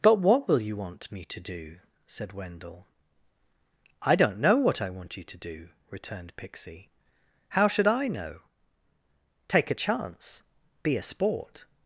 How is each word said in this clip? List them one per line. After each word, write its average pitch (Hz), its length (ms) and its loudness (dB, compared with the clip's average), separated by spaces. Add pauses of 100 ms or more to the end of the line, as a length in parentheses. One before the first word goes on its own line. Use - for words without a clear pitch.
"But 220 140 10
what 208 340 4
will 135 140 4
you 107 160 -4
want 90 380 -8
me 92 120 -8
to - 160 -12
do?" 85 380 -10 (280)
said 98 260 -8
Wendell. 87 540 -12 (1160)
"I 143 120 6
don't 107 240 2
know 175 180 4
what 247 240 2
I 98 80 -2
want 92 280 -10
you 92 60 -10
to - 140 -14
do," 82 320 -10 (220)
returned 92 460 -10
Pixie. - 540 -14 (580)
"How 202 180 4
should 202 200 2
I 254 220 2
know? 87 320 -6 (1080)
Take - 220 4
a 131 40 2
chance. - 680 -4 (400)
Be 143 140 0
a 95 60 -4
sport." - 640 -4 (200)